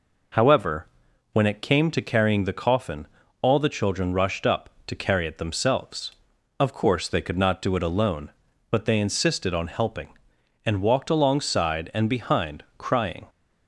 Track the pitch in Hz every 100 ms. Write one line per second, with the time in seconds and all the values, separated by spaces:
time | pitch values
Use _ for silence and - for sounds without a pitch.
0 | _ _ _ - 120 147 92 78 - _
1 | _ _ _ 107 104 101 - 143 165 -
2 | - 117 107 104 95 - - 127 - 76
3 | - _ _ _ 127 143 143 - 104 92
4 | 92 90 95 - 127 92 - _ - -
5 | - 95 82 - 82 - 131 120 - -
6 | - - _ _ _ _ 135 - 110 87
7 | - 87 - 90 95 92 101 92 85 90
8 | 110 76 73 _ _ _ _ 113 - 110
9 | 101 - 165 156 95 85 85 - 113 -
10 | 71 - _ _ _ _ - 101 101 135
11 | - 160 139 143 - 104 82 80 82 110
12 | 110 123 - 135 80 76 - _ - 127
13 | 101 - - _ _ _